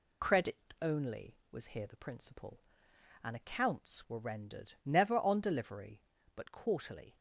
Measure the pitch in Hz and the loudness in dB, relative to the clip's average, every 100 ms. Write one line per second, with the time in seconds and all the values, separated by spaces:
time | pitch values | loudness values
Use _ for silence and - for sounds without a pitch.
0 | _ _ - 190 175 - _ - 165 151 | _ _ 4 6 4 -6 _ -4 -2 0
1 | 135 107 - - _ - - 117 104 - | -2 -6 -10 -20 _ -6 -6 -4 -8 -10
2 | - 120 - - 101 - _ _ _ _ | -12 -6 -8 -8 -14 -14 _ _ _ _
3 | - - 113 117 - - 247 147 - - | -20 -10 -8 -8 -8 0 0 0 -4 -6
4 | - 117 113 107 104 - - - 139 160 | -4 -6 -4 -6 -8 -10 -12 -10 6 6
5 | 202 233 196 208 202 143 - 101 98 107 | 8 4 4 4 2 0 -2 -10 -10 -16
6 | _ _ _ - - - - 170 - 76 | _ _ _ -12 -12 -6 -2 0 -2 -12
7 | - _ | -14 _